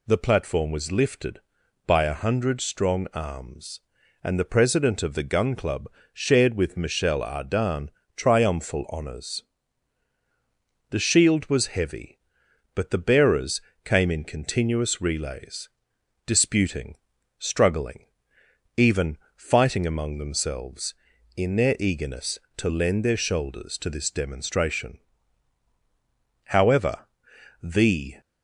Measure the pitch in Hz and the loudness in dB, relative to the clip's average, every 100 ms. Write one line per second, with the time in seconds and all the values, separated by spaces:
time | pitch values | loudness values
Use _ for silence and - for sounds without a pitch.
0 | - 110 - 104 - 85 78 78 76 98 | 0 0 4 2 2 -2 -2 -4 -2 0
1 | 139 - 64 - _ _ _ _ - 82 | 0 -2 -12 -12 _ _ _ _ 2 2
2 | 76 76 107 123 123 127 - - 95 92 | 2 0 -2 0 -2 -4 -6 -2 0 0
3 | 92 82 76 67 62 64 - - _ _ | -4 -8 -8 -10 -14 -16 -18 -18 _ _
4 | _ _ 90 90 90 113 120 165 139 101 | _ _ -4 -2 2 4 4 4 0 0
5 | 85 71 69 85 123 123 80 67 69 _ | -4 -4 -2 0 0 -2 -6 -6 -10 _
6 | _ - - 127 127 107 90 - 80 - | _ -12 4 6 6 2 -2 -2 -4 -2
7 | 87 71 57 71 67 101 107 76 73 _ | 0 0 -4 -8 -4 -2 -2 -4 -8 _
8 | _ - 131 113 113 85 - 76 - 82 | _ -2 2 4 4 0 -4 -8 -6 -8
9 | 71 60 - - _ _ _ _ _ _ | -8 -12 -12 -14 _ _ _ _ _ _
10 | _ _ _ _ _ _ _ _ _ 107 | _ _ _ _ _ _ _ _ _ -4
11 | - 170 165 156 - 135 - - 78 57 | 4 6 6 4 0 -2 0 -4 -4 -6
12 | - _ _ _ _ _ _ - 92 95 | -14 _ _ _ _ _ _ -6 -2 -2
13 | 87 135 139 76 65 - _ _ - 98 | 2 4 6 4 -2 -8 _ _ 0 2
14 | 90 80 76 80 73 - 117 117 120 - | 4 0 -4 -10 -4 0 0 0 -2 -2
15 | 87 80 71 65 - - - _ _ _ | -2 -2 -6 -10 -14 -16 -16 _ _ _
16 | _ _ - 110 - 107 92 - 67 71 | _ _ 0 0 2 2 2 -2 -12 -18
17 | _ _ _ _ - - 101 80 62 - | _ _ _ _ -8 4 4 4 -6 -12
18 | _ _ _ _ _ _ _ - 120 95 | _ _ _ _ _ _ _ 4 4 6
19 | 82 76 _ _ - 120 131 101 85 78 | 0 -4 _ _ 2 4 4 0 -2 -2
20 | 76 73 73 71 80 65 65 67 - - | -4 -6 -6 -4 -4 -6 -10 -10 -12 -12
21 | _ _ _ - 92 98 127 - 101 78 | _ _ _ -6 -2 2 0 2 -2 -2
22 | 73 64 - - _ - 90 82 85 101 | -6 -8 -10 -10 _ -6 -4 0 0 0
23 | 113 113 - 87 69 - - - 90 73 | 0 -2 -2 -4 -4 -10 -12 -8 -8 -6
24 | - - 69 65 - 92 82 - 60 62 | -6 -6 -8 -8 -4 -2 -2 -4 -10 -18
25 | _ _ _ _ _ _ _ _ _ _ | _ _ _ _ _ _ _ _ _ _
26 | _ _ _ _ - 98 98 135 69 - | _ _ _ _ 0 4 6 4 0 -6
27 | _ _ _ - - _ 85 90 113 85 | _ _ _ -20 -20 _ -4 2 4 2
28 | 71 - _ _ | -4 -16 _ _